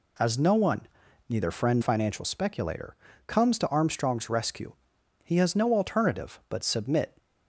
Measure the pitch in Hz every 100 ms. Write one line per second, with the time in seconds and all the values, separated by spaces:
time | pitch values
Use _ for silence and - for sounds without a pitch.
0 | _ - 120 120 160 220 196 107 - _
1 | _ _ _ 113 85 - 123 120 113 110
2 | 107 - - - 196 - 85 - - -
3 | - - - - 240 226 - 147 160 -
4 | 135 120 - 117 - - - - _ _
5 | _ _ _ 175 180 196 233 220 190 220
6 | 214 95 71 - _ 107 - 113 113 151
7 | - _ _ _